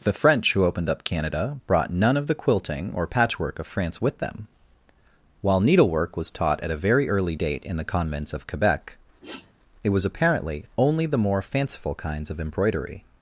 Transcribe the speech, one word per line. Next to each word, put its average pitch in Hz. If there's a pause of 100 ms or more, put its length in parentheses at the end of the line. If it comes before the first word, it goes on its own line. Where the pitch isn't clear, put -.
The 101
French 143
who 95
opened 85
up -
Canada 82
brought 85
none 107
of 143
the 151
quilting 90
or 87
patchwork 101
of 80
France 85
with 123
them. - (920)
While 95
needlework 101
was 85
taught 76
at 82
a 78
very 110
early 92
date 73
in 85
the 80
convents 76
of 71
Quebec, 78 (840)
it 107
was 98
apparently 92 (120)
only 156
the 147
more 98
fanciful 135
kinds 76
of 78
embroidery. 80 (180)